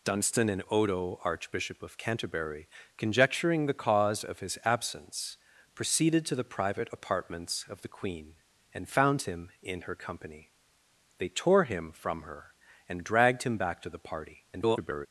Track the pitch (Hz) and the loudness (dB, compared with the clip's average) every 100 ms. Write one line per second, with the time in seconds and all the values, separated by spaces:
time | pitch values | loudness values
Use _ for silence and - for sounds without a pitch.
0 | - 101 - - 110 98 - 107 107 92 | 0 0 0 2 2 0 0 2 4 0
1 | 90 101 90 82 - 92 - 95 85 - | -2 -2 -4 -4 -6 -6 -6 -8 -14 -6
2 | - 117 98 82 78 76 78 - - - | -4 -4 -4 -4 -4 -8 -14 -20 -20 -4
3 | 110 107 135 - 170 165 147 135 120 104 | 0 6 4 4 0 2 0 0 4 4
4 | 104 107 - 101 92 - 113 117 - 76 | 4 0 -6 -8 -8 -2 2 2 0 -8
5 | 71 - - - _ _ _ - - - | -12 -10 -10 -12 _ _ _ -8 0 4
6 | 160 160 160 127 123 - 98 101 117 - | 6 4 2 -4 -4 0 0 0 -4 -8
7 | - 92 - 85 85 - - 104 - - | -2 -2 -2 -8 -6 -8 -8 -12 -12 -6
8 | 101 85 76 80 _ _ _ 98 90 - | -6 -6 -12 -20 _ _ _ -12 0 4
9 | 139 143 - 87 87 _ - 90 - 87 | 4 4 -2 -6 -10 _ -8 -8 -8 -10
10 | - 85 80 78 80 _ _ _ _ _ | -10 -10 -12 -16 -20 _ _ _ _ _
11 | _ _ 90 - 170 196 143 90 80 - | _ _ -6 0 4 4 4 -4 -6 -8
12 | - 82 80 73 - _ _ - - 90 | -6 -6 -8 -14 -16 _ _ -20 -10 -8
13 | 87 110 123 123 127 107 92 85 - 82 | 2 6 6 4 -4 -2 -2 -4 -10 -14
14 | - 80 78 - _ 92 110 110 80 73 | -10 -10 -10 -18 _ -2 0 0 -2 -8
15 | 71 | -6